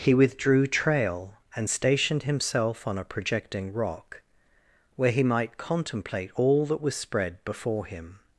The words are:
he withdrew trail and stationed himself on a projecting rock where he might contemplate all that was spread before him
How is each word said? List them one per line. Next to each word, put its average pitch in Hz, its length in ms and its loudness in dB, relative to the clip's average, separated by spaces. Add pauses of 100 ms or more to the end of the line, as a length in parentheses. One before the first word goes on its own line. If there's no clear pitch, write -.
he 131 140 6
withdrew 135 500 4
trail 101 720 -2 (180)
and 110 140 -4
stationed 139 560 0
himself 127 640 -2
on 101 100 -4
a 95 60 -6
projecting 98 720 -4
rock 101 480 -6 (720)
where 127 160 2
he 131 120 2
might 117 340 0
contemplate 107 760 -4
all 139 320 4
that 151 140 -2
was 147 160 -2
spread 92 480 -4
before 107 420 -4
him 87 320 -14 (200)